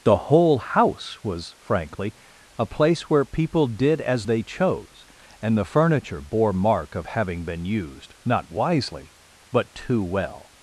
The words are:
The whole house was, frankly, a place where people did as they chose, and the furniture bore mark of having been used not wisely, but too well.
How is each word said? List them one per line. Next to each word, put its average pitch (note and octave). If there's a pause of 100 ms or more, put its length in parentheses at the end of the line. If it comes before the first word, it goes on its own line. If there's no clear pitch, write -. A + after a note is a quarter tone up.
The G#2
whole D#3
house -
was, F2
frankly, F#2+ (440)
a A#2
place D#3
where C#3+
people D#3+
did C3
as A#2+
they A2+
chose, - (380)
and A2
the G2+
furniture D3+
bore G#2+
mark F#2+
of F2
having F2+
been E2+
used F#2 (100)
not A#2
wisely, A#2 (380)
but A#2
too A#2
well. F2 (120)